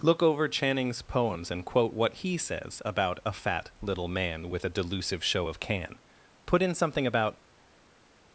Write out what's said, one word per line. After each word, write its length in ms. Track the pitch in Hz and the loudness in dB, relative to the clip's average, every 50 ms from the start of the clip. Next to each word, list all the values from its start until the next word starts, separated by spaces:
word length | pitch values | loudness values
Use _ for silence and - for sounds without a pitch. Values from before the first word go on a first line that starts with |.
| 151 | 6
Look 200 | 156 165 160 175 | 4 4 6 4
over 240 | 160 151 143 156 | 4 4 4 0
Channing's 560 | - - - 143 135 135 135 127 123 117 - - | 0 0 0 2 2 2 2 0 0 -2 -4 -8
poems 480 | - - 127 120 113 92 85 - - | 0 0 2 2 2 0 -2 -4 -4
and 120 | 87 87 90 | -4 -4 -4
quote 300 | - - 127 117 110 - | 2 4 4 4 4 2
what 220 | 107 117 110 - | 0 0 0 0
he 200 | - - 185 180 | -2 -4 -2 -2
says 460 | 160 - - 87 - - - - - - | -2 -2 -4 -6 -6 -6 -10 -12 -6 -6
about 360 | 107 92 107 95 92 90 - - | -2 0 2 2 2 0 -2 -4
a 80 | 110 | -6
'fat 380 | 95 - - 104 87 82 - - - - | -6 -2 -2 -2 -2 -2 -4 -10 -14 -8
little 260 | - 101 95 87 87 | -4 -2 -2 -2 -2
man 420 | 87 92 95 92 87 80 80 82 87 | -2 0 0 0 -2 -2 -6 -6 -6
with 160 | 90 87 | -4 -4
a 80 | - 92 | -4 -2
delusive 540 | 87 104 90 87 98 92 90 - 95 85 - | -2 -2 -2 0 -2 -4 -2 -4 -4 -2 -2
show 240 | - - 98 85 | 0 0 0 0
of 140 | 80 80 - | -2 -4 -6
Can. 400 | - - 107 95 85 - - - - - - - - - - _ _ - | -4 -4 -4 -4 -4 -8 -12 -18 -20 -20 -20 -20 -20 -20 -20 _ _ 2
Put 140 | 180 175 | 2 4
in 120 | 185 185 170 | 4 2 2
something 320 | - 175 156 - 151 135 | 0 -2 0 0 0 0
about 320 | 123 110 117 110 107 - - _ _ _ _ - _ _ - _ _ _ _ _ _ _ _ _ _ | 2 2 2 2 2 -2 -6 _ _ _ _ -20 _ _ -20 _ _ _ _ _ _ _ _ _ _